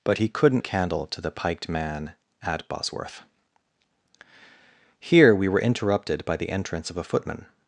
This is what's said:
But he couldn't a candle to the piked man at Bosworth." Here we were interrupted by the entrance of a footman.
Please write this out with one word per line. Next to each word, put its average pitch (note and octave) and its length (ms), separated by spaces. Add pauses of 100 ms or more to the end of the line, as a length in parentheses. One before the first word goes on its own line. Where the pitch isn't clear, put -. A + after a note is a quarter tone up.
But G2+ 140
he A2 120
couldn't C#3+ 340
a D3 40
candle E2+ 460
to - 140
the E2 120
piked - 360
man D2+ 460 (280)
at D#2+ 260
Bosworth." - 540 (1800)
Here D3 340
we F#2+ 140
were F#2+ 120
interrupted G2+ 640
by E2 120
the F2 120
entrance E2+ 420
of E2+ 60
a E2+ 60
footman. D#2 440 (200)